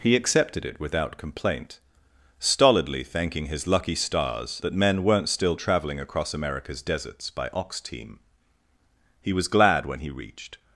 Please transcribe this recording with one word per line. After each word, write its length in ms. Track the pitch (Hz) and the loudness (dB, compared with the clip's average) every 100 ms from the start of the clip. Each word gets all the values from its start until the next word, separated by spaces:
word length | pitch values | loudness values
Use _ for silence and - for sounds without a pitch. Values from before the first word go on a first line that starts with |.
He 140 | 117 | 6
accepted 500 | 120 - 156 - - | 4 4 2 2 -4
it 140 | 65 - | -8 -8
without 400 | 76 82 73 - | -2 -2 -2 -6
complaint, 600 | 78 - 104 69 - - _ _ _ _ _ _ | -12 -4 -2 -2 -8 -18 _ _ _ _ _ _
stolidly 640 | - - 139 104 71 67 | -2 6 8 8 2 -6
thanking 420 | - 85 85 80 | -4 -4 -2 -4
his 220 | 73 76 87 | -6 -6 0
lucky 260 | 92 - | 0 0
stars 640 | 82 - 85 69 57 60 - | -4 -2 -2 -2 -4 -8 -6
that 100 | 87 | -4
men 300 | 92 101 95 | 2 2 4
weren't 260 | 95 104 78 | 2 2 0
still 260 | - 92 | 0 0
traveling 440 | 80 - 90 76 71 | 0 0 0 0 -8
across 340 | 69 82 78 | -6 -4 -4
America's 480 | 78 73 67 - 69 | -4 -4 -6 -8 -10
deserts 480 | - 76 - - - | -4 -4 -4 -12 -12
by 200 | - 64 | -8 -6
ox 260 | 92 92 - | -6 -6 -10
team. 400 | - 60 55 52 _ _ _ _ _ _ _ _ _ _ | -10 -12 -14 -18 _ _ _ _ _ _ _ _ _ _
He 100 | - | -2
was 160 | 92 87 | 0 2
glad 380 | 107 104 78 | 6 6 6
when 140 | 69 65 | -2 -8
he 100 | 73 | -8
reached 480 | 65 53 - - - _ | -8 -12 -16 -18 -20 _